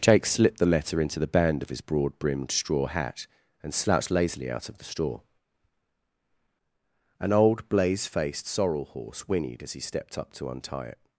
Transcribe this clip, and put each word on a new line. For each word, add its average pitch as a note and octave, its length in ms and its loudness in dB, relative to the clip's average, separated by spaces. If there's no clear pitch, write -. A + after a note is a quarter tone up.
Jake G#2+ 240 8
slipped - 320 2
the - 80 4
letter E2 340 2
into D2+ 200 -2
the D2+ 80 0
band D#2+ 340 2
of C2 80 -8
his B1 120 -8
broad C#2+ 400 -2
brimmed C2+ 320 -2
straw C#2 340 -2
hat C#2 420 -6
and D2+ 120 -8
slouched - 360 2
lazily E2+ 400 0
out A#1+ 200 -6
of - 80 -18
the - 80 -18
store. C2+ 380 -4
An G2 140 0
old A2 340 4
blaze F#2+ 400 2
faced D2+ 400 -4
sorrel D#2+ 380 -2
horse - 420 -12
whinnied D2 340 -2
as - 120 -12
he C2+ 80 -12
stepped - 360 -8
up - 160 -10
to C2+ 160 -8
untie C2 380 -8
it. - 120 -14